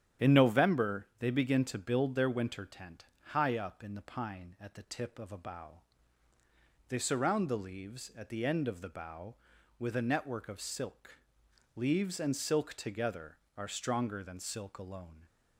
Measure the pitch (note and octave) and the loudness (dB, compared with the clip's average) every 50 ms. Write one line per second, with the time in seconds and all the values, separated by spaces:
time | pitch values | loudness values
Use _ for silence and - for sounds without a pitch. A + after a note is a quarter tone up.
0 | _ _ _ _ B2 C3+ C#3 C#3 C3 B2 G#2+ C3 D#3 G3 F3+ B2+ A2+ G2+ G2+ G2+ | _ _ _ _ 8 10 10 10 10 10 8 6 6 6 6 2 2 0 0 -4
1 | - _ _ _ A#2+ B2+ B2 C#3 C3+ A#2+ C3+ C3 C3 - - G#2+ F#2 - A#2+ B2+ | -8 _ _ _ -2 2 2 2 2 4 4 2 2 2 -2 -6 -2 0 2 2
2 | C#3 C3+ B2+ C3 C3 C3 A#2+ A#2+ A#2 A2+ - - G2 - - - F#2 F2+ E2 - | 2 2 2 2 2 2 2 0 0 -2 -2 -6 -10 -12 -12 -16 -14 -14 -16 -18
3 | - - _ _ _ - - D3 D3+ C#3 A#2+ A2+ G#2 F2+ - _ - G#2 G2+ G2+ | -20 -20 _ _ _ -2 0 2 2 2 2 0 -2 -4 -8 _ -10 -8 -8 -10
4 | - - - B2+ A#2+ G#2+ G2 F#2 F2+ F2 F2+ _ G2+ G2+ _ - - _ - - | -10 -10 -6 -6 -6 -4 -6 -10 -12 -16 -16 _ -16 -14 _ -16 -16 _ -8 -8
5 | B2 - _ - A2 F2 G#2 F2+ E2+ F#2+ F2+ E2+ E2 D#2 D#2 E2+ _ _ _ _ | -8 -8 _ -12 -12 -10 -12 -10 -10 -10 -10 -10 -12 -14 -18 -20 _ _ _ _
6 | _ _ _ _ _ _ _ _ _ _ _ _ _ _ _ _ _ _ B2+ B2 | _ _ _ _ _ _ _ _ _ _ _ _ _ _ _ _ _ _ -4 -2
7 | - - D3 B2 C3 E3+ G#3 G#3+ F#3+ D3 A#2+ G#2+ F#2+ F#2 F#2 F#2+ F#2+ G2 A#2 B2+ | 0 0 0 2 2 2 2 2 2 0 0 -2 -4 -8 -10 -10 -10 -12 -12 -14
8 | - - - A#2 G#2+ - A#2 A2+ A2+ C3+ D#3+ E3+ D3 A#2+ G2+ F2 F2+ F2+ - F2 | -14 -14 -12 -14 -10 -6 -4 -2 0 0 2 2 0 -2 -2 -4 -10 -10 -10 -10
9 | E2 E2 D#2+ D#2+ F2 G#2+ B2 _ _ - - - _ _ _ _ A#2+ A#2+ A2 B2+ | -10 -10 -10 -10 -12 -12 -14 _ _ -20 -20 -20 _ _ _ _ -4 -2 0 0
10 | A#2 A#2+ C#3 D#3+ - C#3+ B2 A2 - - G2+ F#2 - - - - C3 F#2+ - _ | 2 2 2 0 0 -4 -6 -6 -6 -8 -10 -10 -8 -10 -6 -6 -6 -6 -8 _
11 | _ - - _ _ _ _ _ _ _ _ _ _ _ _ - B2 C3+ D#3 F#3 | _ -20 -20 _ _ _ _ _ _ _ _ _ _ _ _ -2 0 2 2 2
12 | G3+ F#3+ F3+ - D#3+ C#3+ C3 - - - D#3 D3+ D3 - - - - A#2+ G2 G#2+ | 0 -2 -4 -2 0 0 0 0 0 2 2 2 2 0 -10 -8 -8 -6 -4 -2
13 | A#2 A#2 G2 F2 D#2+ D2+ - _ _ _ _ G#2 G2+ G2+ - - - B2+ A#2+ A#2+ | -2 -2 -2 -4 -12 -14 -16 _ _ _ _ -10 -8 -8 -8 -6 -2 0 0 0
14 | B2 A2 G#2 G2+ F#2+ F#2 F2+ F2+ - - - A2+ G2+ G2 - - G2 F#2 F#2+ F#2 | 0 -2 -2 -6 -8 -10 -10 -10 -10 -8 -8 -8 -8 -10 -12 -12 -12 -10 -10 -12
15 | F2+ E2+ D#2+ D#2+ E2 _ _ _ _ _ _ | -12 -14 -18 -20 -20 _ _ _ _ _ _